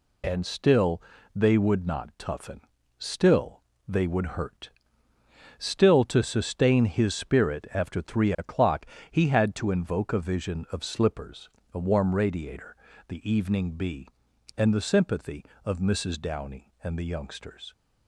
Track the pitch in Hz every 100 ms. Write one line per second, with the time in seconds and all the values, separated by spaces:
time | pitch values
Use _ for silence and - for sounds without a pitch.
0 | _ _ - 90 87 - 143 127 92 85
1 | - - _ 101 110 110 101 98 87 73
2 | 57 _ - 78 - - _ _ _ _
3 | - - 185 143 - - _ _ - 95
4 | 90 90 90 - 71 _ - _ _ _
5 | _ _ _ - - - - - 190 151
6 | 120 127 - 117 - - 127 127 113 -
7 | 110 - - 135 90 73 - 98 87 90
8 | - 113 107 90 - - 113 76 - -
9 | - - 160 131 107 - 107 92 85 90
10 | 104 104 85 92 87 82 82 87 - -
11 | 110 - - - - _ _ 90 90 104
12 | 95 92 104 87 73 71 - - _ -
13 | - 87 107 110 92 101 90 82 95 69
14 | 64 _ _ _ - - 110 104 - 202
15 | 185 92 - 73 - _ - 87 95 101
16 | 92 80 82 76 69 67 _ _ 87 82
17 | 85 82 71 - - - - _ _ _